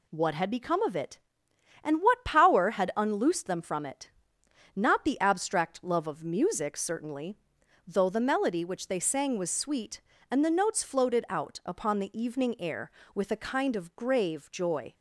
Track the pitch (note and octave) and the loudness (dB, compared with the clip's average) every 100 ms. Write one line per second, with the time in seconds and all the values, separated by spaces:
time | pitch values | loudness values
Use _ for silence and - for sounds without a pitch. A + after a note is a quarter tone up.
0 | _ D#3 D#3+ D3+ F#3+ A#3+ - F4 G#4+ F3+ | _ -2 -2 0 -4 -4 0 0 0 -2
1 | - - _ _ _ _ _ - - D#4 | -6 -12 _ _ _ _ _ -10 -2 4
2 | G4+ A#4+ - D#4 F4 A3+ F3+ G#3+ F#3 - | 4 2 2 6 8 8 4 0 -2 0
3 | G#3+ G#3 C4+ F4+ - F3 - D3+ D3 - | -2 2 2 2 -2 -4 -2 -6 -6 -14
4 | - _ _ _ _ _ - - B3 G#4 | -20 _ _ _ _ _ -12 -2 2 2
5 | D#4+ - G3 F#3+ - F3 E3 - F3+ E3+ | 0 2 2 2 0 -2 -2 -6 -2 -2
6 | D#3 D3+ E3 F3 F4+ G4+ D3 - - E3 | -2 -8 -4 0 0 0 -4 -4 -6 -6
7 | D3+ C#3 E3 G#3+ _ _ _ _ - G3 | -8 -10 -10 -12 _ _ _ _ -2 2
8 | F#3 G#3+ B3+ E4+ F4+ E3+ E3+ F3+ - F#3 | 2 2 2 2 0 -2 -4 -8 -6 -2
9 | - C4+ C#4 A3+ F3 - - C#4+ G#3 - | 0 0 0 -2 -2 -4 -4 -4 -6 -14
10 | _ _ _ C4+ D#4+ E4 G#4+ A4 - C4+ | _ _ _ 2 2 2 2 0 -4 0
11 | B3+ A#3 - F3 C#3 - - F3+ A3 G#3 | 2 0 -2 -6 -6 -10 -12 -4 -2 0
12 | G3 A3 A#3+ B3+ B3+ - E3+ A2+ D3+ - | -2 -4 -4 -2 -2 -2 -6 -6 -10 -16
13 | - G3+ G3 G#3 - C4 C4+ A3 E3+ - | -10 -6 -4 -4 -4 -2 0 -2 -8 -8
14 | A#3+ C4 F#3 D#3 - - F3 D3 A#2+ _ | 0 2 0 -4 -10 -4 -2 -2 -6 _